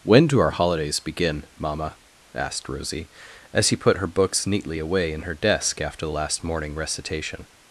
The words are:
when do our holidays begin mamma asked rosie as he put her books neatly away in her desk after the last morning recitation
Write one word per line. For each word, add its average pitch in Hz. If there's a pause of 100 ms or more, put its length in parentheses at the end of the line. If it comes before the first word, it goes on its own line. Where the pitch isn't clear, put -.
when 127
do 139
our 80
holidays 80
begin 80 (120)
mamma 78 (360)
asked -
rosie 69 (440)
as 107
he 123
put 107
her 92
books 92
neatly 82
away 82
in 78
her 85
desk -
after 78
the 78
last 76
morning 78
recitation 78 (240)